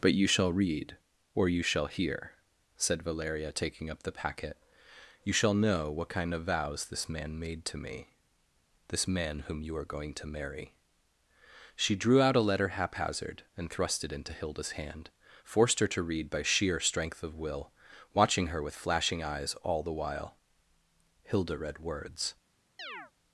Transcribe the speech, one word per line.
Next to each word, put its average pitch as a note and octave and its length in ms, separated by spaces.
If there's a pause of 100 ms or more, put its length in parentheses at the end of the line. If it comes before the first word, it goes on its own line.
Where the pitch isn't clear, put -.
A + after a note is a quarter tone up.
"But E2 140
you G2 100
shall F#2 260
read, E2+ 460 (380)
or G2 120
you F2 140
shall D2+ 240
hear," - 480 (420)
said D#2+ 280
Valeria, D#2+ 480
taking D#2 360
up D#2 140
the - 100
packet. - 460 (680)
"You G2+ 80
shall G#2 220
know G2 380
what D#2+ 180
kind E2+ 240
of E2 120
vows D2+ 400
this - 220
man D#2 300
made E2 280
to - 120
me, - 320 (760)
this - 200
man D#2+ 340
whom D#2 200
you D#2 160
are D2 80
going D2 300
to - 120
marry." D2 460 (1000)
She - 200
drew A2+ 240
out C3 160
a B2 60
letter G2 280
haphazard, F2 760 (120)
and E2+ 140
thrust - 340
it D2 80
into C#2+ 220
Hilda's D#2 380
hand D2+ 400 (320)
forced - 360
her G#2+ 80
to F#2 160
read D#2+ 260
by D2+ 120
sheer F2 380
strength - 440
of D#2 120
will, D2 360 (420)
watching G2 340
her D#2+ 160
with D2 120
flashing E2+ 460
eyes D2 320 (100)
all D#2+ 200
the E2 80
while. D2 460 (880)
Hilda E2+ 340
read D2+ 240
words - 540 (1000)